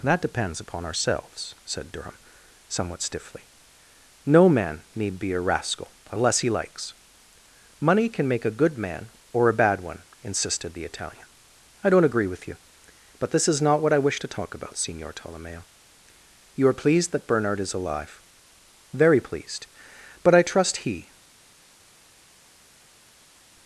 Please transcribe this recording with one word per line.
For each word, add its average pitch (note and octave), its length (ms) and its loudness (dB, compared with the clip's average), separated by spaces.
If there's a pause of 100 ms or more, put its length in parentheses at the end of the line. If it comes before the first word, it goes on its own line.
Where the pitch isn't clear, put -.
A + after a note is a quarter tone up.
"That D#3 180 2
depends G2 380 -4
upon E2+ 240 -10
ourselves," - 680 -6 (100)
said - 280 -12
Durham, - 260 -14 (500)
somewhat F2 340 -6
stiffly. - 460 -10 (760)
"No E3 240 8
man F2 340 0 (120)
need G2+ 240 -4
be F#2+ 120 -4
a F2+ 80 -2
rascal - 520 -2 (200)
unless A2 280 2
he B2 100 -2
likes." - 440 -6 (880)
"Money G3+ 300 2
can D#3 180 -2
make B2 180 -2
a A2+ 60 0
good C#3+ 260 0
man F#2+ 340 -8 (220)
or A#2+ 160 4
a A2+ 40 2
bad G#2 280 4
one," E2 220 -12 (200)
insisted F#2+ 500 -6
the E2+ 120 -10
Italian. - 400 -14 (580)
"I G3+ 60 2
don't F#3 140 6
agree A#2 240 2
with F2+ 200 -10
you. E2+ 100 -12 (600)
But - 120 -4
this - 180 0
is D3 120 0
not D3+ 200 4
what D3+ 120 2
I D3 60 4
wish C#3 220 0
to - 80 -10
talk - 260 -8
about, - 240 -14
Signor D#2+ 380 -8
Tolomeo. E2+ 500 -14 (920)
You C3 120 4
are C3 60 6
pleased E3 400 0
that - 140 -4
Bernard G#2 340 0
is F#2+ 120 -6
alive." E2 480 -6 (720)
"Very D3+ 280 6
pleased. - 460 -12 (500)
But F3 180 4
I F3 60 10
trust F3+ 360 0
he - 340 -8 (2500)